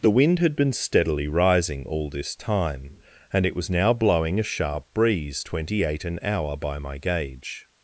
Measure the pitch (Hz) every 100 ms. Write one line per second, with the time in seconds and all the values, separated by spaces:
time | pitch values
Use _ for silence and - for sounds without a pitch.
0 | 110 107 151 175 170 147 139 - - 95
1 | 82 73 73 80 92 90 82 69 - 78
2 | 73 71 - - - 104 82 67 69 -
3 | - - _ 95 95 - 85 87 101 120
4 | 113 85 82 98 107 - 78 76 - 110
5 | 113 98 73 69 - 80 80 107 80 78
6 | 85 85 - 101 76 73 76 71 69 71
7 | 90 87 71 64 - - - _